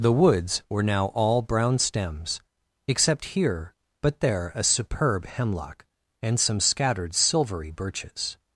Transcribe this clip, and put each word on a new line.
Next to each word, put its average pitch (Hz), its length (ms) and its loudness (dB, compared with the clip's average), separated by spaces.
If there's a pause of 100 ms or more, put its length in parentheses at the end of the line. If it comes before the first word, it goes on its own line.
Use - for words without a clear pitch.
The 117 100 4
woods 117 560 4
were 104 140 -2
now 101 320 2
all 117 300 2
brown 117 340 2
stems, 80 640 -4 (460)
except 147 360 0
here 95 520 -2 (260)
but 147 180 0
there 92 360 0
a 107 80 -2
superb 110 640 0
hemlock 95 580 -4 (380)
and 117 160 0
some 107 200 0
scattered 98 540 0
silvery 98 560 0
birches. - 640 -8 (200)